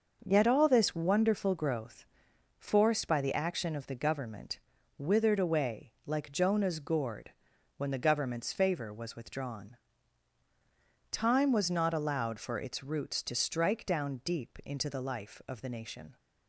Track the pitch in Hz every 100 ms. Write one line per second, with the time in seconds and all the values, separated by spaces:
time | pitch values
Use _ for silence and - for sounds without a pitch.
0 | _ _ - 196 214 269 302 247 202 165
1 | 165 208 220 214 196 180 151 117 113 -
2 | - _ _ _ _ _ - 208 220 220
3 | - 151 135 - 160 - 170 151 - 127
4 | 151 151 117 107 - - _ _ _ -
5 | 143 214 220 202 175 160 131 110 - _
6 | - 151 143 156 180 208 196 160 143 160
7 | 131 110 - _ _ _ _ _ 143 135
8 | 156 147 131 120 - - 190 160 110 107
9 | 117 - - - 131 107 101 123 _ _
10 | _ _ _ _ _ _ _ _ _ _
11 | _ - 226 262 285 233 175 175 165 160
12 | 151 139 117 110 - 117 120 - 131 151
13 | 143 - - 156 - 160 165 226 - 165
14 | 143 131 - 175 113 - - 139 147 131
15 | 131 120 101 - - 123 127 117 113 127
16 | 156 - _ _